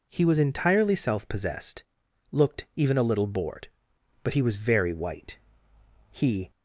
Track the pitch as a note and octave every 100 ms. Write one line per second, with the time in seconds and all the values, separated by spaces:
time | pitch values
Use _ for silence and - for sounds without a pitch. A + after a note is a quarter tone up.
0 | _ - E3+ D#3 C#3+ C#3 F3 G3 G#3 G3
1 | - G#2+ - G#2 F#2+ - - - _ _
2 | _ _ _ C3+ C#3+ - - - C#3 C3+
3 | A#2 G#2 G2+ G2+ D#2+ - - _ _ _
4 | _ _ B2 D3 A#2+ G#2 G#2+ A2 F2+ E2
5 | E2+ D#2 - - _ _ _ _ _ _
6 | _ - C#3 G2+ F2+ _